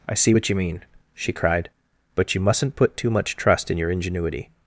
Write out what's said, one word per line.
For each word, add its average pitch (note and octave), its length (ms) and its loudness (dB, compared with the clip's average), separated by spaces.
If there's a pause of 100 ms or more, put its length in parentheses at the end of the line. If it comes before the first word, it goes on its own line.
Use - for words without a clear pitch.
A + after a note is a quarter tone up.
"I F#2 60 -4
see A2+ 200 4
what A2 180 4
you G2+ 80 0
mean," F2 280 -4 (300)
she - 180 -6
cried, E2+ 380 0 (440)
"but - 200 0
you F#2 60 0
mustn't - 360 0
put - 200 2
too A#2+ 140 -2
much G#2+ 260 -2
trust - 340 2
in F2 80 0
your E2 120 -2
ingenuity. F2 600 -4 (160)